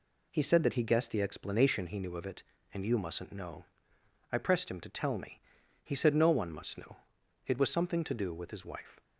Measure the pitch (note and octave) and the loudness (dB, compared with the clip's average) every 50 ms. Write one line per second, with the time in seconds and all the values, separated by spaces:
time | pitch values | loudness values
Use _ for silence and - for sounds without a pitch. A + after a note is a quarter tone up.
0 | _ _ _ _ _ _ - D#3 C#3 - E3+ E3+ D3+ A#2+ - B2 A#2 A2+ A#2 A#2 | _ _ _ _ _ _ 0 0 4 4 4 6 4 4 2 2 2 4 2 2
1 | A#2 - - G#2 G2+ G2 - - - G#2 G2+ A2 C3+ C#3 - - F#2 E2+ G#2 G2+ | 2 0 0 -2 0 -2 -4 -8 -6 -2 4 4 4 4 4 -2 -4 -4 -4 -4
2 | F#2 F#2 F2 F2 E2+ F#2+ F2+ - - _ _ _ _ _ - G2+ F#2+ G#2+ A#2+ A2 | -4 -4 -4 -6 -6 -8 -10 -12 -18 _ _ _ _ _ -6 -4 0 2 0 0
3 | F2+ D#2+ - - F#2 - G2+ G2 F#2 F2 D#2+ E2 - _ _ _ _ _ _ _ | 0 -2 -4 -6 -6 -6 -8 -8 -8 -8 -8 -12 -14 _ _ _ _ _ _ _
4 | _ _ _ _ _ _ - B2 - - F#3 E3+ - - G2+ E2+ - G2+ - - | _ _ _ _ _ _ -4 -2 2 2 2 2 0 -6 -8 -8 -8 -10 -6 -2
5 | - C#3+ B2 F#2+ D#2+ - - _ _ _ _ _ _ _ _ _ _ - C#3+ C3 | -2 0 -2 -2 -4 -8 -16 _ _ _ _ _ _ _ _ _ _ -2 -2 2
6 | - D#3 C#3+ D3+ D#3+ E3+ D#3+ B2 F2+ E2+ D#2+ D#2 D#2+ - - - - - - - | 4 4 4 6 4 6 4 2 0 -2 -6 -8 -8 -8 -10 -10 -12 -14 -18 -20
7 | _ _ _ _ _ _ _ _ _ - B2+ A#2+ C#3 - - E3 F3 E3+ F3 E3+ | _ _ _ _ _ _ _ _ _ -2 2 2 2 2 2 0 0 0 0 -2
8 | D#3 - C3+ A2 G2+ F2+ E2 E2+ F2 - - F#2+ - F2 D2+ - - - - - | -2 -2 -2 -2 -2 -2 -2 -6 -8 -8 -8 -10 -8 -10 -10 -10 -12 -16 -20 -20
9 | _ _ _ | _ _ _